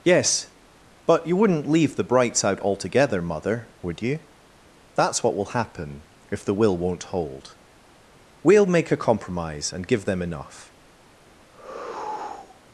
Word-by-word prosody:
"Yes -, -, +4 dB, 0.6 s
but 165 Hz, 0 st, +4 dB
you 175 Hz, -, +1 dB
wouldn't 180 Hz, -9 st, +3 dB
leave 155 Hz, -1 st, +3 dB
the -, -, -1 dB
Brights 120 Hz, -2 st, +3 dB
out 100 Hz, -2 st, 0 dB
altogether, 100 Hz, +2 st, +1 dB
mother, 85 Hz, +8 st, -5 dB
would 85 Hz, 0 st, -8 dB
you? 135 Hz, +7 st, -2 dB, 0.8 s
That's -, -, +2 dB
what -, -, +2 dB
will -, -, -5 dB
happen, 70 Hz, 0 st, -6 dB, 0.3 s
if -, -, -7 dB
the 105 Hz, -, 0 dB
will 105 Hz, -3 st, +3 dB
won't 90 Hz, -1 st, -4 dB
hold." 65 Hz, 0 st, -8 dB, 0.9 s
"We'll 205 Hz, -1 st, +8 dB
make 165 Hz, -2 st, +2 dB
a 150 Hz, -, +3 dB
compromise 85 Hz, -, -2 dB
and 90 Hz, 0 st, -9 dB
give 120 Hz, -6 st, 0 dB
them 95 Hz, -3 st, -2 dB
enough." 85 Hz, -1 st, -11 dB
105 Hz, 135 wpm, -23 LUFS, 90-145 Hz, 0.9 s, We'll